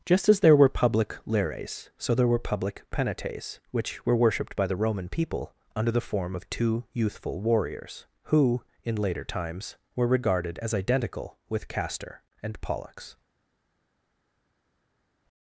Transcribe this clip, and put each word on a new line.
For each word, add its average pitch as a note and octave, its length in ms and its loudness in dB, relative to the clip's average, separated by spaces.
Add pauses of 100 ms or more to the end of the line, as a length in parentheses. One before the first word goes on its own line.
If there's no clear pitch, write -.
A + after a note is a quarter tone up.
Just F#3 220 4
as G#3+ 120 6
there D#3 160 8
were C#3 140 8
public A2+ 560 2
Lares E2 720 -2
so - 180 0
there B2 120 4
were A#2+ 120 2
public G2+ 500 -4
Penates, - 680 -6 (100)
which - 340 -6
were B2 120 2
worshipped A2+ 400 2
by G2 100 2
the F#2 100 -2
Roman G2+ 340 -2
people C#2+ 440 -4 (220)
under A2+ 160 0
the A2+ 100 0
form F#2 340 -4
of - 140 -8
two A#2 420 -2
youthful G2+ 480 -4
warriors, G2+ 680 -2 (160)
who, B2+ 400 2 (200)
in A2+ 120 -4
later G2 280 -2
times, F2 520 -6 (200)
were B2 120 2
regarded F#2+ 520 0
as A2+ 140 -4
identical G#2 640 -2 (120)
with A2 180 -4
Castor - 560 -6 (180)
and A2 200 -8
Pollux. - 540 -8 (2250)